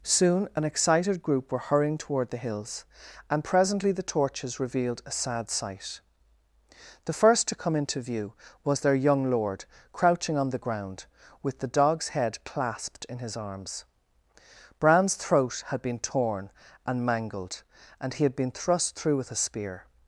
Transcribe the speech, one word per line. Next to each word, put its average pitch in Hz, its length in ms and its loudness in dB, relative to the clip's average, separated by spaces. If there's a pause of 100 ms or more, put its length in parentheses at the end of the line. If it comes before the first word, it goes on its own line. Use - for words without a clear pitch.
Soon 185 520 2
an 156 80 0
excited 170 580 2
group 135 300 0
were 123 180 -4
hurrying 147 280 4
toward 135 340 -4
the 120 120 -8
hills, 107 420 -8 (440)
and 151 140 0
presently 190 480 2
the 185 120 -4
torches 139 560 -2
revealed 123 460 -2
a 127 60 -12
sad 117 380 -4
sight. - 520 -8 (1040)
The 160 80 -2
first 220 380 4
to - 60 -4
come 160 200 -2
into 143 240 -2
view 117 340 -4 (300)
was 143 160 2
their 139 160 4
young 135 340 4
lord, 107 360 0 (260)
crouching 175 460 2
on 135 140 0
the 127 80 -4
ground, 101 460 -6 (380)
with 139 160 -4
the 135 80 -4
dog's 151 420 2
head 117 360 -2
clasped - 600 -6
in 123 140 -10
his 117 160 -8
arms; 98 480 -8 (960)
Bran's 180 360 6
throat - 520 0
had 127 140 -6
been 120 180 -4
torn 107 520 -2 (340)
and 123 200 -2
mangled, 110 580 -4 (360)
and 131 140 -6
he - 100 0
had 135 140 2
been 127 140 0
thrust - 460 -2
through 151 200 2
with 131 140 -4
a 120 40 -8
spear. 101 520 -6 (200)